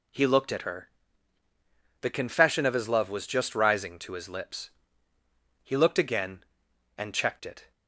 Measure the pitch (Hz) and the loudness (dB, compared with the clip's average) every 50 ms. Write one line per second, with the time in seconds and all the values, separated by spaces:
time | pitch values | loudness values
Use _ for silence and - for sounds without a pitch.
0 | _ _ _ - 139 131 131 135 - - 113 92 - 98 87 92 - _ _ _ | _ _ _ 2 4 6 6 4 4 2 -8 -6 -6 -8 -10 -10 -14 _ _ _
1 | _ _ _ _ _ _ _ _ _ _ _ _ _ _ _ _ _ _ _ _ | _ _ _ _ _ _ _ _ _ _ _ _ _ _ _ _ _ _ _ _
2 | - 127 - - 127 117 - - 165 151 - 165 143 131 120 123 110 107 117 113 | -8 -6 -4 -4 -6 -4 4 4 4 4 4 0 0 0 0 0 -2 2 0 0
3 | 104 95 101 101 - - - 127 123 - - 110 107 107 107 101 98 87 87 85 | 0 0 -4 -8 -6 -2 -2 -2 -2 -2 0 4 4 4 4 2 -2 -10 -12 -14
4 | - - 90 90 85 95 90 95 - _ - - - - _ _ _ _ _ _ | -12 -10 -10 -10 -10 -8 -10 -10 -10 _ -12 -14 -14 -16 _ _ _ _ _ _
5 | _ _ _ _ _ _ _ _ _ _ _ _ _ - 135 139 156 165 - - | _ _ _ _ _ _ _ _ _ _ _ _ _ -4 2 4 4 4 4 0
6 | 165 131 120 104 95 95 95 92 _ _ _ _ _ _ _ _ _ _ _ - | 0 0 -2 -2 -2 -4 -10 -16 _ _ _ _ _ _ _ _ _ _ _ -10
7 | 107 107 95 - - 110 - _ - 90 - - - _ _ _ _ | -8 -6 -4 -2 -2 -2 -4 _ -14 -14 -14 -16 -20 _ _ _ _